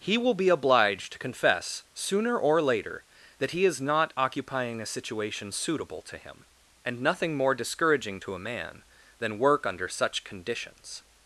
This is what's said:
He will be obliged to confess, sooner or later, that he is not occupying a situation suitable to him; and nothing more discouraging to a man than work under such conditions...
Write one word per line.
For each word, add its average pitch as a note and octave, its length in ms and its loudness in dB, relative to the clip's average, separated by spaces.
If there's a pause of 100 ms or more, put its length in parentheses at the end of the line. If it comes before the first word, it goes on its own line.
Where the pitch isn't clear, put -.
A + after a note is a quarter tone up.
He G3+ 140 2
will A#3+ 160 4
be F#3 160 4
obliged B2 640 4
to - 60 -16
confess, - 720 0
sooner A3+ 460 -2
or D#3 240 4
later, F#2 420 0 (340)
that C3+ 120 -2
he F3+ 160 2
is D3 160 0
not D3+ 340 2
occupying C3 640 -2
a G#2+ 60 -8
situation G#2+ 680 -6
suitable A2 480 -4
to - 160 -14
him; - 300 -18 (400)
and B2 160 -4
nothing D#3+ 340 0
more C3+ 180 2
discouraging A#2+ 680 0
to F#2+ 160 -8
a - 20 -10
man G2 460 -10 (360)
than G#2+ 180 -2
work C#3 260 4
under F#2 240 -2
such - 340 -2
conditions... - 800 -10 (220)